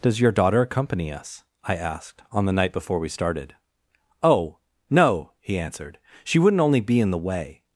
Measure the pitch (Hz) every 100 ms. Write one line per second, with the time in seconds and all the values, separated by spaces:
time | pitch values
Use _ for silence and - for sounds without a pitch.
0 | 131 110 120 104 92 110 127 - 139 90
1 | 80 71 - - _ _ - 90 85 78
2 | - _ _ 104 95 95 92 90 - 87
3 | 80 - 87 80 67 - _ _ _ _
4 | _ _ 165 120 80 _ _ _ _ 151
5 | 156 90 71 _ - 95 80 - 73 -
6 | _ - - 165 190 196 151 135 104 120
7 | 104 87 90 92 76 78 _